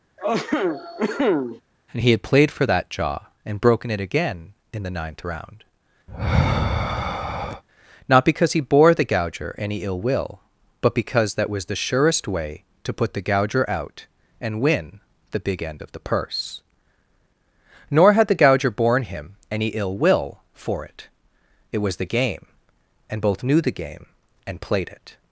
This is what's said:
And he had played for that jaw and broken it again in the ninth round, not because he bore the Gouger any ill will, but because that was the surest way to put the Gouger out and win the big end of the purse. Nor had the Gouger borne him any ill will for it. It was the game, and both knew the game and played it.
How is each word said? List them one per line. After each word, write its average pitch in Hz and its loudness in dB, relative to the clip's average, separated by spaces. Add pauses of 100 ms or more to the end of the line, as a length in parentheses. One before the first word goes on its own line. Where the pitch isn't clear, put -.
(1900)
And 110 -2
he 123 6
had 110 4
played 143 4
for - -2
that 90 0
jaw 76 -4 (260)
and 104 -6
broken 117 2
it 101 -4
again 98 -4 (240)
in 104 -6
the 92 -4
ninth 80 -8
round, 85 -10 (2500)
not 131 6
because 160 2
he 160 0
bore 147 6
the 147 0
Gouger 85 -2
any 104 -4
ill 92 -4
will, 113 -4 (400)
but - 2
because 110 0
that 101 0
was 101 -6
the 101 -6
surest - 0
way 80 -4 (180)
to 123 -4
put - -2
the 101 -6
Gouger 104 0
out 82 -8 (340)
and 110 -6
win 107 -2 (320)
the 107 -4
big 95 -4
end 78 -8
of - -16
the - -12
purse. - -6 (1300)
Nor 170 8
had 214 4
the 196 2
Gouger 135 6
borne 117 2
him 82 -10 (160)
any 110 0
ill 101 -4
will 113 2 (160)
for 87 -6
it. - -18 (640)
It 110 -2
was 101 -2
the 92 -4
game, 117 -2 (640)
and 110 -6
both 101 0
knew 143 2
the 135 0
game 78 -10 (400)
and 90 -10
played 98 -2
it. - -20 (160)